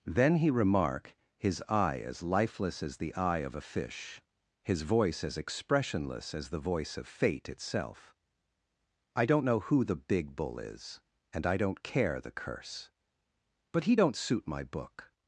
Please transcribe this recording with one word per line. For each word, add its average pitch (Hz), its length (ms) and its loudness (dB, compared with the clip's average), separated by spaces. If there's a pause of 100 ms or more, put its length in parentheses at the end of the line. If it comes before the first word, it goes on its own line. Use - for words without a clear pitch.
Then 127 320 4
he 156 120 4
remark, 98 640 2 (220)
his 92 320 0
eye 92 300 2
as 62 240 -8
lifeless 95 580 0
as 73 160 -6
the 80 180 -6
eye 90 240 0
of 69 160 -6
a 73 60 -6
fish, - 600 -8 (420)
his 87 180 0
voice 95 420 2
as 76 140 -6
expressionless 78 960 -2
as 73 160 -8
the 82 100 -4
voice 80 380 -4
of 67 100 -10
Fate - 420 -2
itself: - 640 -8 (1000)
"I 117 100 4
don't 147 200 4
know 120 140 4
who 135 240 4
the 98 120 2
big 76 400 -2
Bull 62 240 -4
is, - 420 -14 (320)
and 82 120 -4
I 92 120 2
don't 95 260 -2
care 85 360 0
the 62 120 -12
curse. - 580 -12 (840)
But 160 140 0
he 233 100 6
don't 202 240 6
suit - 300 0
my 71 160 -4
book. - 480 -10 (160)